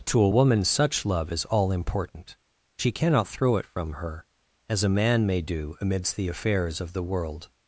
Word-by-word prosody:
To 120 - +3
a 100 - +6
woman 115 -1 +5
such 145 +6 +3
love 85 -5 -2
is 85 -1 -1
all 100 -4 +1
important. 90 -2 -5 0.4
She 125 - +1
cannot 135 - +2
throw 125 0 +1
it 95 - -5
from 80 -4 -7
her 80 +2 -9 0.4
as 105 -2 +1
a 100 - +3
man 110 +3 +3
may 90 -2 0
do 80 -1 -6
amidst 95 -2 -1
the 95 -4 -3
affairs 90 -3 -2
of 90 -1 -8
the 90 -1 -4
world. 85 -3 -5
95 Hz, 195 wpm, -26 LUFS, 85-110 Hz, 0.4 s, a